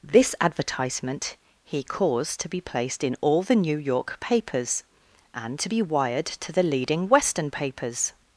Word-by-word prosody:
"This 255 +2 +6
advertisement 130 -4 -1 0.3
he 145 -3 -5
caused 150 - 0
to 180 - -4
be 180 - -4
placed 130 -5 -4
in 130 -3 0
all 155 +4 +4
the 250 +7 +4
New 160 -9 +3
York 135 -4 -2
papers 145 - 0 0.5
and 120 +4 -8
to 195 - -1
be 225 +2 0
wired 145 - 0
to 175 - -6
the 185 +2 +3
leading 155 +4 0
Western 185 - +5
papers. 130 -4 -2
150 Hz, 160 wpm, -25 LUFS, 130-180 Hz, 0.5 s, This